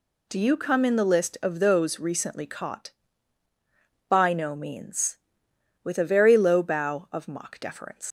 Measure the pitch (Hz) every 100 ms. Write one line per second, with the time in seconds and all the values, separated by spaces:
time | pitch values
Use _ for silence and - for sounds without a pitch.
0 | _ _ _ 190 220 302 294 262 254 233
1 | 196 175 175 - 190 165 202 185 160 -
2 | 165 175 - - 147 - 160 104 - _
3 | _ _ _ _ _ _ _ _ _ _
4 | _ 190 180 170 151 147 151 123 - -
5 | - - _ _ _ _ _ _ 170 180
6 | 165 196 214 226 185 180 175 151 147 147
7 | - 165 160 139 - - - - - -
8 | -